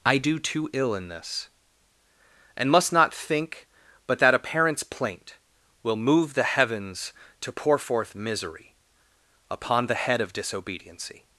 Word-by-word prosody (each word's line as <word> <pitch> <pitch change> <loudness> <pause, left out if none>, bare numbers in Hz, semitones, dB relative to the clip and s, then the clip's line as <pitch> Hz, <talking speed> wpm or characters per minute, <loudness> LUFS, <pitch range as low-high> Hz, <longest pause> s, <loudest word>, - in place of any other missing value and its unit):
I 130 +3 +6
do 150 +3 0
too 155 0 -3
ill 130 -5 0
in 90 -2 -9
this, 85 -1 -7 1.1
And 135 +3 +1
must 175 +1 +6
not 165 -2 +6
think 155 +1 -4 0.4
but - - 0
that 130 - +8
a 130 - +5
parent's 160 -2 +1
plaint - - -8 0.5
Will 115 -1 0
move 145 +7 +3
the - - +2
heavens 110 -8 0 0.3
to - - -6
pour 150 -1 +2
forth 115 -7 -4
misery 105 0 -7 0.7
Upon 120 0 0
the 120 - 0
head 120 0 0
of 105 -5 -3
disobediency. - - -8
130 Hz, 150 wpm, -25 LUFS, 115-155 Hz, 1.1 s, that